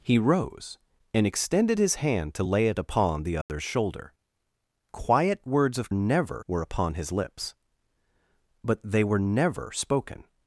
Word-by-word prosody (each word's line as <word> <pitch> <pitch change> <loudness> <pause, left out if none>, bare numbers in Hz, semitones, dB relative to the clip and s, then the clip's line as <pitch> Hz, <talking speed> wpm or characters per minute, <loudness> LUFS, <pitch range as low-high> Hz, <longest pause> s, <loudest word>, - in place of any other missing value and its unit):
He 120 - +4
rose 155 +10 0 0.3
and 110 -2 +4
extended 215 - +2
his 200 -3 +4
hand 110 - -1
to 95 - -2
lay 100 +4 +3
it 110 - -1
upon 85 -8 0
the 85 0 -3
other's 75 -1 -6
shoulder. - - -3 0.8
Quiet 195 +5 +2
words 135 -1 +2
of 120 -5 -5
never 100 +1 0
were 90 -2 -2
upon 80 0 -3
his 80 -1 -6
lips; - - -4 1.1
but - - 0
they 105 0 +2
were 105 -1 +1
never 105 - 0
spoken. 140 -2 -2
105 Hz, 150 wpm, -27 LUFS, 90-140 Hz, 1.1 s, He